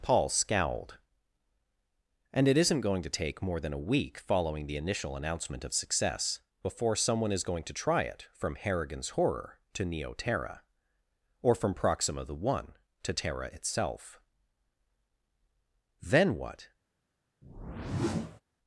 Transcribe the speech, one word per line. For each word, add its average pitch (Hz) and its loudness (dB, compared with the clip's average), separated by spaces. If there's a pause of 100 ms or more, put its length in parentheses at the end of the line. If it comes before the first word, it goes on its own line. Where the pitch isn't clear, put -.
Paul 90 4
scowled. 67 0 (1300)
"And 135 6
it 135 6
isn't 160 4
going 98 2
to - -4
take - -2
more 87 0
than 78 -2
a 71 -4
week 98 0
following 78 0
the 73 -4
initial 76 -2
announcement 71 -4
of - -6
success - 0 (220)
before 110 0
someone 113 2
is 95 0
going 85 -2
to - -10
try 151 0
it - -8
from 80 -4
Harrigan's 76 -4
Horror 120 0 (140)
to 98 -2
Neoterra, 78 -4 (800)
or 120 6
from 104 2
Proxima 78 0
the 73 -6
one 98 -2 (300)
to 92 -2
Terra 65 -4
itself. - -4 (1800)
Then 135 4
what - -10 (2000)